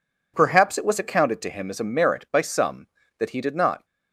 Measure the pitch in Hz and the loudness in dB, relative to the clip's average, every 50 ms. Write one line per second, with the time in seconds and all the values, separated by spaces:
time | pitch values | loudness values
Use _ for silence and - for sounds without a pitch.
0 | _ _ _ _ _ _ _ - 160 135 156 185 202 202 - - - 208 202 - | _ _ _ _ _ _ _ 2 2 6 6 4 4 4 0 -4 -2 -2 -2 -2
1 | 185 - - 185 151 123 110 - - 90 82 101 95 92 98 - 113 104 117 151 | -6 -2 2 2 2 2 0 -6 -6 -10 -10 -8 -10 -10 -8 -8 -8 -4 -2 0
2 | 170 139 71 64 - _ - 147 160 - - - 117 76 65 65 - _ _ _ | 0 0 0 -2 -6 _ -2 -2 -2 0 -2 -2 -2 -2 -2 -10 -20 _ _ _
3 | _ _ _ _ 113 - - 127 120 139 135 170 180 131 80 - _ _ _ _ | _ _ _ _ -6 -4 -4 -6 -6 -4 -2 0 0 0 -2 -4 _ _ _ _
4 | _ _ | _ _